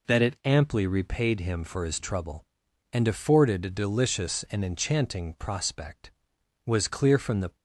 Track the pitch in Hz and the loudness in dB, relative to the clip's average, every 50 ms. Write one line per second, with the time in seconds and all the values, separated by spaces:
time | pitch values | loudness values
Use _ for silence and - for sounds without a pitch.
0 | _ - 120 120 120 123 - _ _ 135 135 147 143 147 - 110 98 92 95 95 | _ 2 4 4 4 2 0 _ _ 4 4 4 4 4 2 0 0 2 0 0
1 | 92 - - - 120 117 113 95 85 87 90 85 82 - - 92 85 82 78 - | -2 -2 -2 0 0 0 0 0 -2 -4 -4 -4 -6 -6 -6 -6 -4 -4 -6 -6
2 | - - 104 90 82 80 76 78 _ _ _ _ _ _ _ _ _ _ - 120 | -6 -4 -6 -4 -4 -6 -12 -12 _ _ _ _ _ _ _ _ _ _ -2 0
3 | 117 110 - - - - 151 156 147 120 101 90 92 95 95 104 101 101 104 120 | 2 2 0 -2 2 4 6 6 6 6 2 -2 -4 -6 -4 -4 -2 -2 0 0
4 | 127 120 - - 90 80 - - - _ - 104 98 92 87 - - - 147 156 | 0 0 0 -4 -4 -4 -6 -8 -8 _ -4 -4 -2 -4 -4 -4 -4 -2 0 -2
5 | 131 - - 95 87 82 82 _ - - 101 92 - - - - 78 76 - _ | -2 -2 -4 -8 -8 -8 -10 _ -8 -8 -6 -6 -6 -8 -8 -8 -14 -14 -16 _
6 | - - _ _ _ _ _ _ _ _ _ _ _ - 117 107 98 - - - | -20 -20 _ _ _ _ _ _ _ _ _ _ _ 0 0 0 0 -2 -2 2
7 | 139 139 139 135 - - 113 98 95 85 _ _ | 4 4 4 4 2 0 -2 -2 -2 -4 _ _